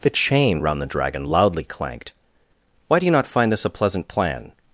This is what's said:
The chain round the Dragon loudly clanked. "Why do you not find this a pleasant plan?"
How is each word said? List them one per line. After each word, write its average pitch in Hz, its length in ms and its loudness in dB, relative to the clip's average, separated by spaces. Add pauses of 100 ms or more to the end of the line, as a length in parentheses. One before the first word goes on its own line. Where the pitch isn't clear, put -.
The - 80 2
chain 127 520 2
round 76 200 -2
the 69 40 -4
Dragon 69 440 -4
loudly 85 340 2
clanked. - 480 -10 (760)
"Why 165 120 2
do 180 60 0
you 175 60 4
not 139 160 2
find 117 240 2
this 110 140 0
a 101 40 0
pleasant 95 380 -2
plan?" 71 440 -4 (220)